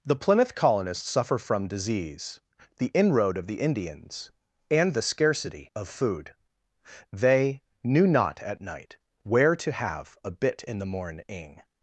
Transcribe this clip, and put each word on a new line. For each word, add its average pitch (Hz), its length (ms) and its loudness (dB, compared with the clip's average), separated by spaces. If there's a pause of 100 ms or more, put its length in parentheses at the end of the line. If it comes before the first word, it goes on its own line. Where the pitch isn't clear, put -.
The 139 120 2
Plymouth 214 400 4
colonists 98 520 2
suffer 127 300 0
from 101 300 -2
disease, 95 720 -6 (380)
the 123 180 -2
inroad 123 420 4
of 90 80 -8
the 98 140 -8
Indians, 90 720 -4 (400)
and 160 240 2
the 117 80 2
scarcity 110 720 -2
of 101 120 -8
food. 92 460 -4 (800)
They" 131 480 2 (220)
knew 143 240 4
not 117 340 2
at 101 200 -8
night 82 360 -14 (240)
where 131 360 4
to 160 140 -6
have 82 520 -8
a - 80 -8
bit 127 340 -4
in 107 140 -8
the 98 60 -6
morn 90 420 -8
ing." 76 360 -16 (200)